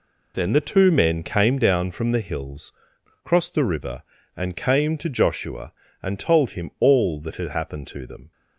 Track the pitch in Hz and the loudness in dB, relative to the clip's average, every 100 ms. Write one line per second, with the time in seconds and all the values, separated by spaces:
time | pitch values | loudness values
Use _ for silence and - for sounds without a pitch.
0 | _ _ _ - 90 120 - 190 190 156 | _ _ _ -2 2 0 2 4 6 6
1 | 82 82 - 104 107 135 113 90 92 - | 4 2 -2 2 2 4 2 2 -2 -2
2 | 117 117 98 76 67 71 - _ _ _ | -2 -2 -2 -6 -6 -10 -16 _ _ _
3 | _ _ - 175 - - 120 78 69 64 | _ _ 0 0 0 -2 0 -2 -4 -10
4 | _ _ _ - 92 87 - 135 151 160 | _ _ _ -6 -6 -4 0 2 0 -2
5 | 160 123 92 - 80 60 57 _ _ _ | -4 2 0 0 -8 -8 -12 _ _ _
6 | 90 98 - 165 127 - 85 _ 131 135 | -6 -4 2 2 2 -4 -8 _ 4 4
7 | 98 76 78 - 82 80 80 76 69 73 | 2 -2 -8 -6 -4 -4 -4 -8 -8 -10
8 | 62 53 71 _ _ | -10 -14 -18 _ _